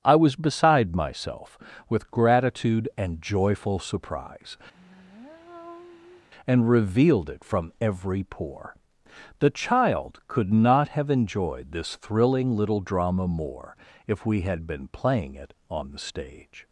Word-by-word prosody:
I - - +8
was 155 -4 +6
beside 150 - +4
myself 90 - -6 0.3
with 110 -2 -2
gratitude 120 -1 +2
and 85 -6 -5
joyful 100 +2 -1
surprise, 85 - -9 1.9
and 125 -2 +4
revealed 120 - +4
it - - -14
from 80 0 -3
every 95 -3 -3
pore. - - -12 0.6
The 145 - +5
child 240 +5 0
could 110 -7 -2
not 125 +6 +5
have 150 -1 -3
enjoyed 115 - -2
this 85 -1 -7
thrilling 120 +2 +1
little 105 0 0
drama 90 -1 -1
more 80 -3 -7 0.3
if - - -4
we 105 -3 0
had 85 -3 -5
been 70 -5 -9
playing 70 - -2
it 70 +1 -18 0.2
on 65 - -7
the 70 - -15
stage. - - -12
105 Hz, 125 wpm, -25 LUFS, 90-125 Hz, 1.9 s, I